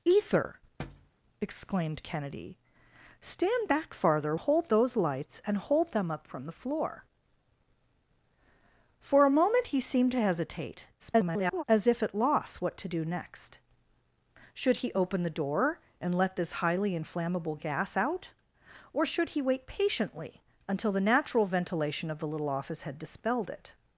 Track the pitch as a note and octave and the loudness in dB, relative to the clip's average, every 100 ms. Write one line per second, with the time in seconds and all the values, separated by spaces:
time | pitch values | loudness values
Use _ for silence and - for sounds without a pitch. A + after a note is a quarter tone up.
0 | - G4 - F3 - - _ _ - - | 4 2 4 0 0 -12 _ _ -12 -12
1 | _ _ _ _ - - - G3 D#3+ D#3 | _ _ _ _ -8 -8 -4 -2 -2 -4
2 | - D#3 C#3+ G#2+ E2+ - _ _ _ - | -6 -8 -6 -10 -12 -16 _ _ _ -20
3 | - - - - F#4+ A#4+ G#4+ C#4+ - - | -20 -12 -6 -2 0 0 0 -2 -2 0
4 | F3 D3+ D3 D#3+ - D#4 E4 G#3+ B3 A#3 | 2 4 0 -2 2 2 4 2 4 2
5 | E3 C3+ D3 - - G3+ - G3 E4 G#3+ | 0 -2 -8 -8 -4 -4 2 2 2 0
6 | F3+ D#3 - C3+ C#3 - B3+ D#4 A#3 - | -2 -4 -8 -10 -10 -8 -6 -4 -4 -6
7 | _ _ _ _ _ _ _ _ _ _ | _ _ _ _ _ _ _ _ _ _
8 | _ _ _ _ _ _ _ _ _ _ | _ _ _ _ _ _ _ _ _ _
9 | - C#4 C#4 C#4+ F#4 A#4+ B4 C4+ - B3+ | 4 6 8 6 6 4 2 -2 0 2
10 | B3 B3+ G#3 E3 D#3+ - B2+ - - _ | 2 2 2 0 -2 -4 -8 -10 -20 _
11 | - A3+ F3+ F#3 F#3 F4+ - A3 A#3 A#3 | 0 2 2 0 0 -2 2 4 4 2
12 | A3 G3+ B3+ C4 - - F3+ - F3 E3 | -2 0 2 2 -2 -6 -6 -4 -6 -4
13 | D#3+ E3+ - - - - _ _ _ _ | -2 -6 -8 -14 -16 -16 _ _ _ _
14 | _ _ _ - - - C4 B3 B3 - | _ _ _ -20 -20 -2 0 2 0 0
15 | F3+ F#3 F3 D#3 C#3+ D3+ C4+ F4 _ _ | 0 0 -2 -2 -2 2 0 -2 _ _
16 | F3+ F3 F#3 F#3 E3+ - E3+ F3 G3+ E3+ | -2 2 0 0 -4 0 0 2 0 -2
17 | D#3+ F3 E3+ F3+ D#3+ D3+ D#3+ C#3+ G3 G3 | -4 -4 -2 -2 -4 -6 -4 -2 -2 0
18 | A#3 F4+ - _ _ _ - - - - | 0 -2 -8 _ _ _ -20 -20 -8 -2
19 | D#4 - E4 D4 C4 C4 - - G4+ - | 0 0 -2 0 0 -2 -4 -2 0 0
20 | G3+ D3+ D3+ - _ _ - G3 A3 G3 | -4 -4 -12 -14 _ _ -4 0 0 2
21 | G3 B3+ D4 A#3+ G3 F#3 F3+ E3+ D3+ - | 4 2 4 0 2 0 0 -2 -2 -2
22 | D#3+ D3+ D#3 D#3 D3 C3+ - D#3 E3+ C#3+ | -6 -6 -6 -4 -4 -4 -4 -8 -8 -10
23 | D#3 - A3 B3 F3+ - - _ _ | -10 -4 -2 -2 -4 -10 -16 _ _